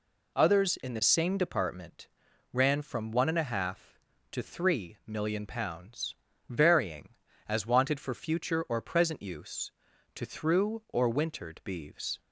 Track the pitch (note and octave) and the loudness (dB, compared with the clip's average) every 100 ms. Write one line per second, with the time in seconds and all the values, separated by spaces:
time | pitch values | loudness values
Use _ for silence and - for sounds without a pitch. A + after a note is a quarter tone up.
0 | _ _ _ C3+ E3 G3+ G3 - B2+ A2+ | _ _ _ 4 6 6 4 -2 -4 0
1 | - - F3 F#3+ F3+ G#2 F#2 F#2 E2+ - | 2 2 2 0 0 0 0 -4 -12 -16
2 | - _ _ _ _ B2+ C3+ C#3+ - A#2 | -20 _ _ _ _ 2 2 2 -2 -4
3 | A2 A2+ C#3+ E3+ C3+ A2 F#2 G2 - _ | 0 2 2 2 0 -2 -2 -4 -18 _
4 | _ _ _ - - - F3+ C#3 F2 F2 | _ _ _ -8 -6 -2 0 0 -4 -12
5 | - G#2+ G#2+ G#2+ G2+ A#2 G2+ E2 F#2+ - | -6 -2 0 -2 -4 -4 -4 -6 -12 -10
6 | - - _ _ - A#2+ D#3 E3+ G2 D2+ | -10 -10 _ _ -8 2 4 4 2 -8
7 | - _ _ _ - A2 G#2 B2 C3+ D3 | -14 _ _ _ -4 -4 4 2 4 -2
8 | - A#2+ - D#3+ - E3 - A#2 - E3+ | -4 -6 -4 -4 0 -2 0 -4 0 2
9 | E3+ D#3+ G2 D#2 - - - _ _ _ | 2 0 -6 -8 -10 -10 -10 _ _ _
10 | _ - B2 - D#3 F3 G#3 A3 _ A#2 | _ -10 -10 -4 0 2 2 -4 _ 0
11 | A#2+ A#2+ D#3+ - E2+ - - F2 D2 - | 2 2 -2 -4 -10 -10 -6 -6 -6 -10
12 | - - _ | -10 -10 _